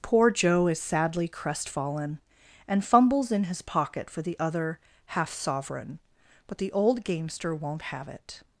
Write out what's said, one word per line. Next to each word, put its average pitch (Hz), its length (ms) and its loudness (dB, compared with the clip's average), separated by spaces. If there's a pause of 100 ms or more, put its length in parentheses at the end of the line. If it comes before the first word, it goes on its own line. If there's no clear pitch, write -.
Poor 226 300 6
Joe 175 360 4
is 165 140 0
sadly 165 460 0
crestfallen, 147 920 -6 (480)
and 196 180 2
fumbles 254 460 6
in 202 140 2
his 175 160 -6
pocket - 480 -4
for - 120 -8
the 165 180 -6
other 160 400 -2 (280)
half 165 240 -2
sovereign, 135 680 -6 (480)
but 202 100 -12
the 190 140 -4
old 214 320 2
gamester 165 500 -4
won't 151 300 -6
have 139 260 -10
it. - 320 -16 (180)